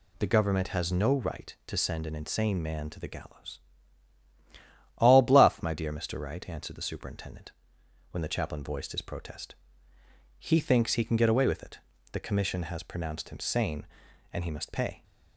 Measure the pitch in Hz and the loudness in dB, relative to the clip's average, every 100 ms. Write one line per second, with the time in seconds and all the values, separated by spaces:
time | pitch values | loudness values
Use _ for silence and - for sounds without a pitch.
0 | _ - 98 110 101 98 92 92 87 90 | _ -4 2 4 4 0 2 -2 0 2
1 | 107 139 101 - - - - - - 80 | 2 2 0 -4 -12 -18 -8 -4 -2 -2
2 | 78 78 78 - 110 95 80 78 76 - | -4 -6 -4 -2 0 0 -2 -4 -6 -8
3 | 73 73 - - - - _ _ _ _ | -10 -10 -14 -18 -18 -18 _ _ _ _
4 | _ _ _ _ _ - - - - - | _ _ _ _ _ -20 -20 -20 -20 4
5 | 120 131 123 135 104 - 82 80 78 76 | 8 8 8 8 8 6 -4 -2 -4 -4
6 | - 73 71 82 - 78 - - - 78 | -6 -8 -6 -8 -8 -8 -8 -10 -8 -8
7 | 69 - 71 67 - _ _ _ _ - | -10 -12 -12 -14 -18 _ _ _ _ -20
8 | _ 87 80 - 78 76 71 71 - - | _ -4 -4 -2 -4 -4 -4 -6 -6 -10
9 | - 71 - - - - - - - - | -8 -10 -10 -14 -16 -18 -20 -20 -20 -20
10 | - - - _ - 160 - 123 113 - | -20 -20 -20 _ 0 0 4 2 4 -2
11 | 113 113 113 113 127 80 - - _ _ | 0 2 4 4 2 -2 -8 -18 _ _
12 | _ - - 101 98 90 82 85 - 90 | _ -8 -2 0 0 -2 -4 -6 -6 -6
13 | 80 80 - - - 120 98 76 - - | -4 -6 -10 -8 -4 -2 -2 -4 -10 -20
14 | - - _ 90 87 76 - - 120 - | -20 -20 _ -6 -4 -6 -6 -4 -4 -6
15 | _ _ _ | _ _ _